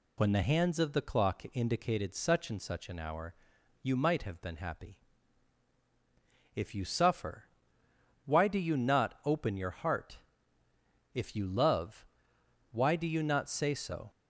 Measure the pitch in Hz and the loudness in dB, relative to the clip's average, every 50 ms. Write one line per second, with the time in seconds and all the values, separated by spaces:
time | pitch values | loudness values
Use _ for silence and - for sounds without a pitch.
0 | _ _ _ - 104 104 101 101 - 123 151 165 175 180 160 160 165 147 143 151 | _ _ _ 2 4 4 4 4 4 4 4 4 4 2 2 2 0 2 0 -2
1 | - - - 120 101 95 90 - - - - 127 117 117 117 110 - - 113 104 | -2 2 2 2 4 4 2 -2 -10 -8 -4 -2 0 0 0 -2 0 -2 -2 0
2 | 101 92 - - - - 170 165 - - 113 92 - - 90 82 - - 90 85 | -2 -4 -6 -4 2 2 2 2 0 -6 -8 -8 -6 -8 -8 -8 -8 -10 -8 -8
3 | 80 78 80 80 80 85 - _ - _ _ _ _ _ _ _ - 127 131 127 | -6 -6 -6 -6 -8 -10 -12 _ -20 _ _ _ _ _ _ _ -2 -2 0 2
4 | 143 165 175 - - 104 87 - - 90 82 78 98 87 78 - - - 95 _ | 2 2 0 0 -2 -8 -10 -8 -8 -8 -8 -6 -6 -8 -8 -8 -12 -16 -16 _
5 | _ _ _ _ _ _ _ _ _ _ _ _ _ _ _ _ _ _ _ _ | _ _ _ _ _ _ _ _ _ _ _ _ _ _ _ _ _ _ _ _
6 | _ _ _ _ _ _ _ _ _ _ _ 104 101 - - 101 92 - - - | _ _ _ _ _ _ _ _ _ _ _ -6 -6 -4 -4 -6 -4 -4 0 4
7 | 170 180 - - - 87 - - - _ _ _ _ _ _ _ _ _ _ _ | 4 4 4 2 -8 -10 -10 -12 -20 _ _ _ _ _ _ _ _ _ _ _
8 | _ _ _ _ _ 135 139 165 196 208 190 196 175 160 156 135 120 127 139 139 | _ _ _ _ _ 4 4 4 4 4 2 0 0 0 0 2 2 4 4 4
9 | 113 - - - - 143 156 151 - 117 98 98 95 92 - - - 165 139 - | 2 0 -2 -6 -2 -2 -2 0 0 -2 -2 0 -4 -4 -4 -4 -2 -2 -2 -2
10 | - - - - - _ _ _ _ _ _ _ _ _ _ _ _ _ _ _ | -4 -12 -20 -20 -20 _ _ _ _ _ _ _ _ _ _ _ _ _ _ _
11 | _ _ _ 131 107 - - 107 101 92 95 110 139 160 127 85 85 - - - | _ _ _ -6 -6 -4 -4 -2 -2 0 2 2 4 4 2 2 -2 -6 -12 -20
12 | - - _ _ _ _ _ _ _ _ _ _ _ _ - 110 127 147 170 165 | -20 -20 _ _ _ _ _ _ _ _ _ _ _ _ -2 0 2 2 2 0
13 | 170 165 160 160 156 151 147 143 - - - - 151 147 143 - - - 87 - | -2 -2 -2 0 0 2 0 0 -2 -4 -4 -2 -2 -2 -2 -4 -6 -8 -8 -10
14 | - 101 _ _ _ | -10 -14 _ _ _